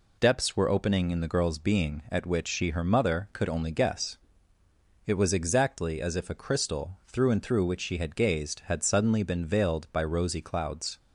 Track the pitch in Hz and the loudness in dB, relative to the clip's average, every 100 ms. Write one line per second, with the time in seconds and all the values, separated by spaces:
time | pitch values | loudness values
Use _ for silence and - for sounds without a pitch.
0 | _ _ 117 127 - - 95 98 107 95 | _ _ 4 4 -2 0 2 2 2 2
1 | 87 87 82 90 85 78 101 104 78 73 | 2 0 0 2 2 0 0 2 0 -4
2 | - 90 87 85 - - 87 82 87 117 | -4 -4 0 -2 -2 -2 0 0 2 4
3 | 101 82 101 - 98 82 80 78 127 - | 4 0 -2 -4 -2 -2 -2 0 0 -2
4 | - - _ _ _ _ _ _ _ _ | -10 -10 _ _ _ _ _ _ _ _
5 | - 98 95 92 82 127 135 - 82 80 | -4 2 2 2 2 2 2 -2 -4 -2
6 | 87 82 - - - 135 - 76 76 95 | -2 -4 -6 -12 -4 -4 -2 -4 -6 -12
7 | - 120 127 104 - 120 90 90 - 87 | -10 0 2 2 2 0 0 -2 -4 -4
8 | 82 - 113 78 73 - - 85 - 98 | -4 0 0 0 -4 -10 -4 -2 2 2
9 | 110 110 98 87 82 101 95 80 - 80 | 2 0 0 -2 0 2 2 0 -4 -2
10 | 80 85 87 82 - 87 76 78 - - | 0 0 0 -4 -4 -4 -4 -6 -10 -12
11 | _ | _